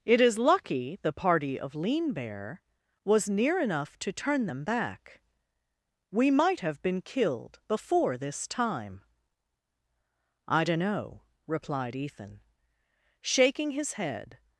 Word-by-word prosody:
"It 240 +2 +6
is 240 -3 +6
lucky 230 - +2
the 155 -2 0
party 145 -5 +1
of 135 +2 -9
Lean 275 - 0
Bear 110 - -9 0.4
was 210 0 +4
near 250 - +2
enough 155 - -2
to 200 - -3
turn 270 +3 -1
them 140 -7 -6
back. 220 - -4 0.9
We 250 +8 +4
might 330 +6 +4
have 155 -3 -4
been 185 0 -1
killed 235 +9 -2
before 215 - +1
this 140 +2 -5
time." 115 - -4 1.4
"I 160 +2 +4
dunno," 170 - -2 0.2
replied 135 -5 -4
Ethan, 105 -8 -10 0.8
shaking 280 +3 +4
his 295 +1 -3
head - - -7
185 Hz, 125 wpm, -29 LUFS, -, 1.4 s, It